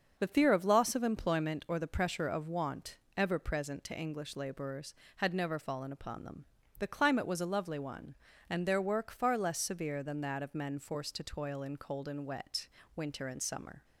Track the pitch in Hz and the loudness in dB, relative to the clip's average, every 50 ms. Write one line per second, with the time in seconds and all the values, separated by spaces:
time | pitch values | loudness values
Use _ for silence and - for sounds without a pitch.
0 | _ - - _ 196 180 - 285 294 294 220 175 180 196 208 226 240 - - 254 | _ -20 -4 _ -4 2 4 6 8 8 8 6 6 6 8 8 6 6 2 2
1 | 233 233 220 - - 175 165 160 156 156 156 143 - - 170 165 160 151 - - | 2 2 0 2 2 2 4 4 2 2 0 -2 -2 -2 -2 -2 -2 -2 0 0
2 | 185 175 - - 165 131 - 160 151 160 170 175 160 139 135 - - - - - | 0 0 0 -2 0 0 0 -2 -2 -2 -2 0 0 0 -2 -6 -10 -14 -16 -16
3 | _ _ _ - 196 180 185 156 - - 160 151 143 143 139 - _ - - - | _ _ _ -2 0 2 2 0 0 0 -2 0 -2 -4 -6 -8 _ -8 -6 -4
4 | 160 156 151 147 151 147 - 143 139 135 135 - 139 135 135 139 151 - - - | -4 -4 -4 -6 -8 -8 -6 -6 -6 -6 -6 -6 -6 -6 -6 -8 -10 -12 -16 -18
5 | - - - - 196 185 170 185 180 165 160 151 - - 135 131 135 135 139 - | -20 -20 -4 0 0 2 2 2 0 2 0 -2 -2 -4 -4 -4 -4 -6 -8 -8
6 | - - 110 - - - - - 143 - _ _ _ _ _ - 202 - - - | -8 -8 -8 -6 -8 -10 -12 -12 -16 -18 _ _ _ _ _ -6 -6 -6 2 4
7 | 285 294 277 240 143 165 180 165 175 175 196 202 185 175 156 143 139 135 - - | 6 6 6 4 4 0 0 0 0 0 0 -2 0 -2 -4 -4 -4 -6 -8 -10
8 | - - 139 - - - - - - - 175 175 180 190 190 196 190 196 208 220 | -12 -14 -16 -18 -20 -20 -20 -20 -6 -4 -2 0 2 4 4 4 4 2 2 0
9 | 220 - - - 247 247 247 226 196 170 160 - - - 190 170 165 151 143 143 | 0 -4 -4 2 2 4 4 4 2 2 0 0 -2 -2 -2 -2 -2 -2 -2 -2
10 | 139 147 147 147 147 139 139 139 143 135 - 156 143 139 139 143 - - 160 147 | -2 -2 -2 -2 0 0 0 -2 -2 -2 -2 -4 -2 -2 -4 -4 -4 -4 -4 -4
11 | 143 - - - 156 - - - 147 143 143 139 139 135 143 - - - 143 139 | -4 -4 -6 -6 -8 -6 -4 -4 -4 -4 -4 -4 -4 -6 -6 -8 -6 -6 -4 -4
12 | 139 147 143 143 143 135 135 - - - - - - - _ - - _ - - | -4 -4 -6 -4 -4 -4 -6 -6 -6 -6 -6 -6 -6 -6 _ -20 -20 _ -6 -4
13 | 156 147 143 - 135 131 127 139 - - - - - - - - _ _ _ _ | -4 -4 -4 -4 -6 -6 -4 -4 -4 -4 -4 -6 -8 -10 -14 -18 _ _ _ _